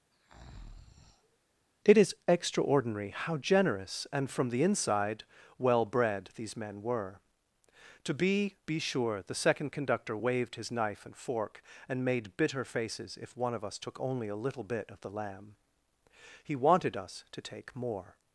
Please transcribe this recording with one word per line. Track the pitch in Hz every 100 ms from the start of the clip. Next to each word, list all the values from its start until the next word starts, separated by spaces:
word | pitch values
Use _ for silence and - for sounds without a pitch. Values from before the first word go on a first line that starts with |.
| _ _ _ - 50 - - - - - - _ _ _ _ _ _ _
It | - 208
is | 190 - -
extraordinary | 175 - - - 139 117 104 101
how | - - 156
generous | - 190 185 98 92 - -
and, | 143 135
from | - 127
the | 120
inside, | 175 208 - 104 104 110 - - - -
well | 127 120
bred | 110 120 117 98 90 -
these | 110
men | - 107 101
were. | 107 120 95 101 _ _ _ _ _ - - -
To | -
be | 135 185 202 202 _
be | - 160
sure | - 135 117 101 -
the |
second | - 170 156 143
conductor | - 131 117 -
waved | 107 120 127 120 -
his | 107
knife | 117 107 98 -
and | -
fork | - 117 104 - - - -
and | 131
made | 127 127 104 -
bitter | 156 135
faces | 117 131 113 - 104 -
if | 117 120
one | 123
of | 117
us | 101 -
took | - -
only | 131 127 107
a |
little | 104 127 127
bit | 98 117 -
of | 101
the | 101
lamb. | 208 147 98 104 101 _ _ _ _ _ _ - -
He | -
wanted | 139 139 180 139 98
us | 92 - -
to | -
take | - 107 -
more. | 123 120 101 90 _ _